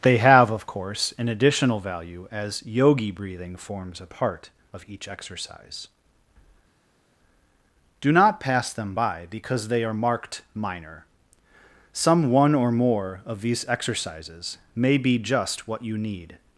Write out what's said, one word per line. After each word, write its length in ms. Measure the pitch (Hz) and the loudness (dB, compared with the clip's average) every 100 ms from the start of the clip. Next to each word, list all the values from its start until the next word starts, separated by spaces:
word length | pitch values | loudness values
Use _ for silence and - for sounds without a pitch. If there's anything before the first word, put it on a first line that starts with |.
They 160 | 127 120 | 4 6
have, 320 | 127 131 117 | 10 10 8
of 160 | 110 | 2
course, 480 | - 101 92 101 - - | -8 -12 -10 -6 -8 -4
an 100 | 117 | -4
additional 500 | 107 135 143 131 107 | 2 2 4 0 0
value, 480 | 95 87 87 87 92 | -6 -10 -10 -14 -12
as 320 | 107 104 - | -10 -8 -10
Yogi 460 | - 113 139 143 107 | -6 4 6 6 0
Breathing 440 | 90 98 90 90 | -6 -10 -10 -12
forms 460 | 90 - 98 92 85 | -14 -10 -10 -10 -14
a 60 | 90 | -18
part 440 | - 123 85 - _ _ | -4 -4 -4 -16 _ _
of 140 | 92 - | -20 -16
each 200 | 101 - | -16 -14
exercise. 800 | 98 - 87 - - - - - _ _ _ _ _ _ _ _ _ _ _ _ _ _ _ _ _ _ _ _ _ | -14 -14 -14 -14 -16 -18 -18 -18 _ _ _ _ _ _ _ _ _ _ _ _ _ _ _ _ _ _ _ _ _
Do 100 | 139 | 2
not 300 | 165 214 208 | 6 6 4
pass 320 | 139 127 - | -2 0 -2
them 240 | - 101 | -8 -6
by 320 | 101 113 82 90 | -2 -2 -4 -12
because 380 | 107 - 127 107 | -14 -6 -4 -2
they 160 | 120 | -2
are 100 | 113 | -2
marked 480 | 110 120 - - - _ | 0 0 -2 -6 -16 _
"minor." 500 | 107 104 90 80 78 _ _ _ _ _ _ _ _ _ | -8 -6 -8 -14 -20 _ _ _ _ _ _ _ _ _
Some 380 | - 165 170 143 | -2 4 4 6
one 240 | 127 147 | 6 6
or 160 | 147 123 | 4 2
more 500 | 117 123 110 95 95 123 | 2 2 0 -2 -10 -10
of 140 | 107 | -6
these 240 | 117 117 - | -4 -4 -2
exercises 880 | 120 - 107 - 80 78 82 87 - _ | -4 -4 -6 -8 -12 -16 -14 -14 -14 _
may 220 | 117 131 139 | -2 2 2
be 220 | 131 123 | 2 0
just 480 | 104 131 95 - - | 0 -2 -2 -8 -8
what 160 | 110 | -8
you 140 | 117 107 | -6 -6
need. 420 | 107 95 82 85 _ | -6 -8 -14 -20 _